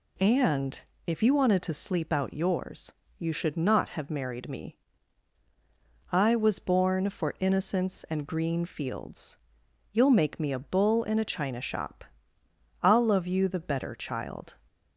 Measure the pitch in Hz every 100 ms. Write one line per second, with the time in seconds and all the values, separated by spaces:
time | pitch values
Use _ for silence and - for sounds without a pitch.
0 | _ _ 196 262 226 139 139 - - _
1 | - 165 226 285 254 190 - 151 - 180
2 | 160 151 131 - 175 170 - - - _
3 | _ _ 165 156 156 156 175 214 - -
4 | 143 147 127 120 147 113 - - _ _
5 | _ _ _ _ _ _ _ _ _ _
6 | _ 180 214 233 220 202 - 185 185 185
7 | 190 - 151 - 190 190 - 185 185 -
8 | - 156 143 160 165 170 170 - 135 90
9 | - - - - _ _ _ _ _ 220
10 | 269 226 151 - 151 131 139 185 208 226
11 | - 214 220 - 139 123 - - 73 -
12 | - _ _ _ _ _ _ _ 180 226
13 | 233 196 175 185 190 180 - 135 143 117
14 | - 117 - - - - _ _ _